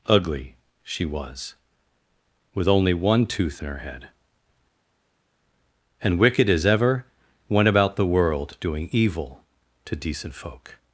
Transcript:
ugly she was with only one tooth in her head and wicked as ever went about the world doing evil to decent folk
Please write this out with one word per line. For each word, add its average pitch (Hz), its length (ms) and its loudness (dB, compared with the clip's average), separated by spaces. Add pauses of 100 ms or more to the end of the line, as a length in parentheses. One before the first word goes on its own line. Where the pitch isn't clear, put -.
ugly 80 500 0 (260)
she - 220 -6
was 71 500 -10 (1000)
with 90 120 0
only 95 260 4
one 104 340 2
tooth 82 340 -4
in 76 80 -8
her 71 120 -8
head 65 300 -16 (1900)
and 90 180 0
wicked 120 300 4
as 82 160 2
ever 120 400 2 (420)
went 104 200 4
about 98 280 2
the 98 100 0
world 82 540 0
doing 78 300 -6
evil 82 540 -2 (400)
to - 100 -8
decent 73 380 -8
folk - 460 -18 (140)